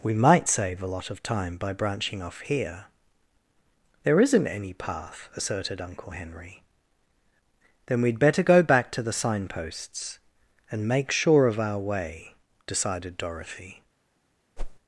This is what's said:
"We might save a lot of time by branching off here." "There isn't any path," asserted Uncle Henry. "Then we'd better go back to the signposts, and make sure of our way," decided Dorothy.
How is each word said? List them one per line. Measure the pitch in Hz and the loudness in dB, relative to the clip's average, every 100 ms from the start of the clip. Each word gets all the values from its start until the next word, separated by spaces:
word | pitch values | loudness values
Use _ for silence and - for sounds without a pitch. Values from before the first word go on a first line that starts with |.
"We | 110 | 0
might | 110 127 175 - | 4 6 6 4
save | - 95 92 | -2 -2 -4
a | 95 | -6
lot | 92 - | -6 -8
of | 104 | -10
time | - 113 90 87 | -4 -4 -4 -6
by | 98 | -6
branching | 95 104 98 - 101 | -2 -4 -4 -6 -6
off | 87 - | -10 -12
here." | - 143 87 90 - _ _ _ _ _ _ _ _ _ _ _ | -6 -4 -4 -10 -18 _ _ _ _ _ _ _ _ _ _ _
"There | 143 156 | 2 4
isn't | 277 247 113 | 6 4 2
any | 101 98 | -4 -8
path," | 90 - 80 - - - | -8 -8 -8 -10 -16 -14
asserted | - - 104 92 95 | -8 -6 -4 -6 -8
Uncle | 90 90 - | -10 -12 -12
Henry. | 85 85 82 87 98 _ _ _ _ _ _ _ _ _ _ _ _ - | -12 -12 -14 -18 -20 _ _ _ _ _ _ _ _ _ _ _ _ -2
"Then | 123 | 2
we'd | 123 113 | 2 4
better | 147 151 | 4 4
go | 175 180 | 6 6
back | 165 127 - | 8 4 4
to | - | -6
the | 113 | -4
signposts, | - 120 104 95 - 80 - - - - - _ _ _ _ _ | -2 -2 -2 -4 -8 -8 -10 -14 -12 -12 -14 _ _ _ _ _
and | 107 107 | -4 0
make | 131 139 | 0 0
sure | - 170 151 | 0 6 8
of | 127 107 | 6 2
our | 107 104 | -2 -2
way," | 98 101 82 80 - _ _ _ | -4 -4 -4 -10 -20 _ _ _
decided | - 98 107 90 90 87 | -8 -4 -2 -4 -8 -8
Dorothy. | 87 82 - - 92 - _ _ _ _ _ _ _ - - - | -8 -8 -12 -16 -18 -20 _ _ _ _ _ _ _ -6 -6 -6